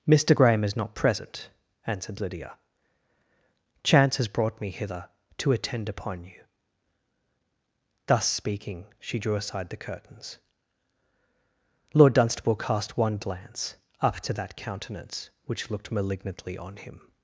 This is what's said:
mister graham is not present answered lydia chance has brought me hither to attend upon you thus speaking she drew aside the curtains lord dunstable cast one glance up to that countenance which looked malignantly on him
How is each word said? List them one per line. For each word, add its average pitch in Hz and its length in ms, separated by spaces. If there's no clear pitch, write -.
mister 151 280
graham 117 320
is 104 140
not 107 180
present - 540
answered 101 360
lydia 82 340
chance 139 320
has 117 140
brought 113 320
me 101 100
hither 92 380
to 139 120
attend 113 380
upon 95 340
you - 220
thus 117 200
speaking 101 600
she - 200
drew 104 160
aside 98 340
the 104 80
curtains - 600
lord 143 200
dunstable 113 420
cast - 420
one 110 200
glance - 580
up - 220
to - 120
that 104 220
countenance - 760
which - 240
looked 104 220
malignantly 98 680
on 95 200
him - 340